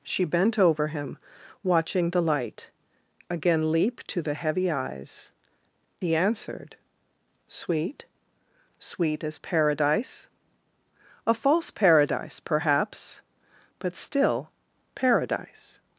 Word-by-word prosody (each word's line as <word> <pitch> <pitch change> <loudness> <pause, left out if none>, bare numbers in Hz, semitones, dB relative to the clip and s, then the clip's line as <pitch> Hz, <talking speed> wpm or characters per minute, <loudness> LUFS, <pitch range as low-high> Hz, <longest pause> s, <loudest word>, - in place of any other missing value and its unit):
She 180 +4 0
bent 180 +8 +2
over 160 -6 +4
him, 145 -3 -6 0.5
watching 170 -1 +2
the 175 0 +2
light 150 -7 -2 0.6
again 165 -2 +1
leap 195 +10 +1
to 175 - -2
the 150 -2 -2
heavy 160 +4 0
eyes 130 - -5 0.7
he 165 -3 +1
answered: 200 +7 -1 0.7
"Sweet? 170 - -3 0.7
Sweet 155 -2 -2
as 155 0 -3
Paradise 150 - +1 1.0
a 230 - +6
false 280 +9 +2
Paradise, 160 -7 +4
perhaps; 150 -2 0 0.6
but 180 -1 -4
still 280 - 0 0.4
Paradise! 255 -3 -1
165 Hz, 100 wpm, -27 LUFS, 155-185 Hz, 1.0 s, a